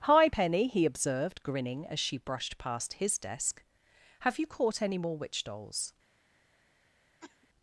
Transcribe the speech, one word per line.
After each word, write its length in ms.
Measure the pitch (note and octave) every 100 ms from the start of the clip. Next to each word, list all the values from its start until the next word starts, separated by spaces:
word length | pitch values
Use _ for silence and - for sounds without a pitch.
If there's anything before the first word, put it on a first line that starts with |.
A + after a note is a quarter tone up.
"Hi, 240 | - D#4 D#4+
Penny!" 420 | - F3 F3 B3+
he 160 | G3
observed, 580 | D#3 B2 D3 C3 E3 -
grinning 420 | - C3+ B2 B2+ E3+
as 120 | D3+
she 180 | - C3+
brushed 400 | - C3 - -
past 360 | C3 A#2 -
his 240 | - G3+ -
desk. 460 | F#2+ A#2+ - - _ _ _ _ - _
"Have 180 | B3+ -
you 80 | D#4
caught 340 | - A#3 -
any 160 | G3+ F#3
more 200 | E3+ D#3
witch 260 | C#3+ -
dolls?" 500 | - G#2 G#2 - - _ _ _ _ _ _ _ _ _ _ _ _ _ D#4+ _ _ _